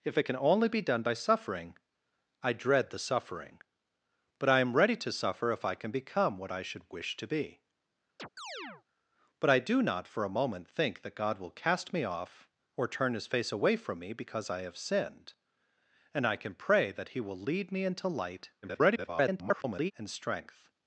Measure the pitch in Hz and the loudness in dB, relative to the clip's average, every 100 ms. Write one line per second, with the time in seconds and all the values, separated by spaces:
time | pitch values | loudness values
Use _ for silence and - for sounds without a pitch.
0 | 151 147 139 131 139 202 220 226 170 120 | 0 0 0 2 4 6 4 2 2 2
1 | 113 113 - 220 - 90 85 - _ _ | 2 0 2 2 2 -6 -8 -16 _ _
2 | _ _ _ _ 127 113 123 135 - 101 | _ _ _ _ -2 0 4 2 2 -6
3 | - 123 - 87 73 - - _ _ _ | -2 -2 -2 -10 -10 -18 -20 _ _ _
4 | _ _ _ _ 135 131 127 120 214 233 | _ _ _ _ 4 6 6 4 4 2
5 | 123 - 104 - 117 110 98 92 113 131 | -4 -2 -2 0 0 0 -2 -4 -4 -4
6 | - 202 185 95 92 92 - 101 - 85 | -2 0 0 0 -6 -6 -6 -10 -10 -8
7 | - - 107 156 98 - _ _ _ _ | -6 -6 -4 -4 -4 -10 _ _ _ _
8 | _ _ - - 807 539 302 165 _ _ | _ _ -18 -14 -12 -10 -12 -14 _ _
9 | _ _ _ _ 147 131 120 254 196 90 | _ _ _ _ 4 4 4 2 2 -2
10 | - - 101 101 135 90 85 - 143 - | -4 -4 -2 0 -2 -4 -8 -2 -2 -2
11 | 107 - 107 101 90 - 160 175 - 180 | -12 -4 -2 -2 -8 -4 0 0 -2 -4
12 | 110 85 90 - - _ _ - 123 - | -2 -4 -8 -14 -20 _ _ -4 -4 0
13 | 127 113 - 127 110 104 156 220 - 87 | 0 -2 -2 -2 -2 2 2 2 -2 -8
14 | 87 117 - 110 104 92 92 - - 196 | -8 -10 -6 -6 -4 -6 -6 -10 0 0
15 | 98 - - _ _ _ _ _ _ _ | 0 -8 -20 _ _ _ _ _ _ _
16 | _ 151 120 101 107 92 - 202 107 95 | _ 0 0 0 -6 -8 4 4 4 -4
17 | 95 135 101 92 104 185 185 190 190 185 | -6 -6 -6 -4 -2 -2 -2 -2 -2 -2
18 | 190 139 90 92 - _ 101 95 165 226 | -4 -2 -4 -6 -14 _ -10 4 4 4
19 | - - 131 95 98 - 127 90 101 - | -2 2 2 2 0 0 0 -2 -2 -4
20 | 101 - - 92 78 - _ _ | -10 -6 -2 -4 -6 -20 _ _